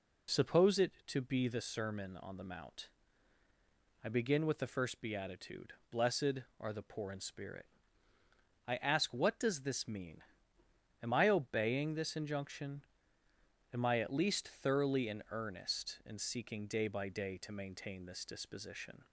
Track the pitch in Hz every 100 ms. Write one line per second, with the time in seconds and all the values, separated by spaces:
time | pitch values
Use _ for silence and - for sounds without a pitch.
0 | _ _ - - 127 165 190 196 180 -
1 | - 143 127 131 127 117 - - 110 104
2 | 95 92 95 95 98 85 71 - - _
3 | _ _ _ _ _ _ _ _ _ _
4 | 113 120 120 147 156 151 127 - 123 -
5 | 117 101 95 92 - 98 92 - _ 117
6 | 120 - 143 135 123 _ 110 107 - -
7 | 98 98 - - 98 90 - _ _ _
8 | _ _ _ _ _ _ - 123 143 151
9 | - 123 180 - 226 156 135 123 - 104
10 | 85 80 - _ _ _ _ _ _ _
11 | 120 127 202 190 127 113 110 131 151 156
12 | 160 156 147 147 143 - 143 143 - _
13 | _ _ _ _ _ _ _ 123 120 120
14 | 110 139 196 - - - 139 139 143 135
15 | 113 104 - 110 110 90 - - - -
16 | - 107 - 123 - 107 104 113 107 101
17 | 98 92 98 95 - 104 98 92 107 95
18 | 90 92 - 104 - 104 98 - - -
19 | -